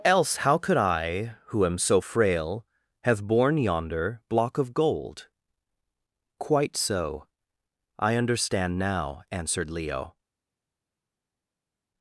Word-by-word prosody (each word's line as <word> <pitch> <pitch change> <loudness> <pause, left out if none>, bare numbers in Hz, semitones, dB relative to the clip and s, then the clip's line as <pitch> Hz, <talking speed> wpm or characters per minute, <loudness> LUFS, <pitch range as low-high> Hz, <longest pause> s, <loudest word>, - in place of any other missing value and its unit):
Else, - - +5
how - - +4
could - - +1
I, 90 +8 0
who 105 -4 0
am 90 -1 +1
so - - +4
frail, 90 +4 0 0.4
have 105 -4 +1
borne 125 +7 +4
yonder 85 - -2
block 115 +5 0
of 125 -4 -1
gold?" 155 0 -1 1.1
"Quite 145 -1 +1
so! - - -2 0.7
I 105 +2 +2
understand 105 -7 0
now," 90 -7 -3
answered 80 0 -2
Leo. 75 -5 -6
100 Hz, 105 wpm, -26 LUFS, 85-120 Hz, 1.1 s, Else